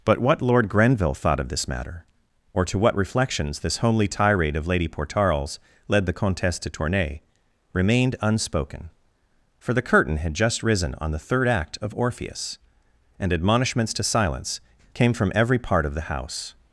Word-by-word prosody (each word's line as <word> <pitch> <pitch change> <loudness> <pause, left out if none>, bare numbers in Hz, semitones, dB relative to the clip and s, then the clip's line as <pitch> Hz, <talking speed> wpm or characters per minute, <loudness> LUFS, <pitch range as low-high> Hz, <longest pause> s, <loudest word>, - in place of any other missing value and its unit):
But - - +4
what - - +3
Lord 125 -3 +4
Grenville 105 - +4
thought - - 0
of 60 - -5
this - - -2
matter, 70 +6 -9 0.5
or 90 - +1
to 95 +3 -2
what - - +4
reflections 95 - -1
this 85 - -1
homely 110 -3 +2
tirade 95 -8 +2
of 80 0 -4
Lady 90 -2 +1
Portarles 70 -2 -1 0.3
led 105 -2 +2
the 90 - 0
Comtesse 90 -3 -1
de 90 - -7
Tournay, 85 -5 -2 0.5
remained 115 +7 +3
unspoken, 105 -5 -2 0.7
for - - -3
the - - +2
curtain 80 +1 +3
had 80 0 -4
just 115 +8 +1
risen 95 - +1
on 80 0 -4
the 75 - -5
third 125 +9 0
act 85 -9 0
of 105 0 -6
Orpheus, 120 0 -4 0.6
and 95 -3 -2
admonishments 110 +6 +2
to - - -3
silence - - 0 0.3
came 120 0 +3
from 105 -5 -1
every 115 +3 +4
part 95 -8 0
of 70 -1 -5
the 80 0 -7
house. - - -7
95 Hz, 170 wpm, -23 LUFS, 80-115 Hz, 0.7 s, But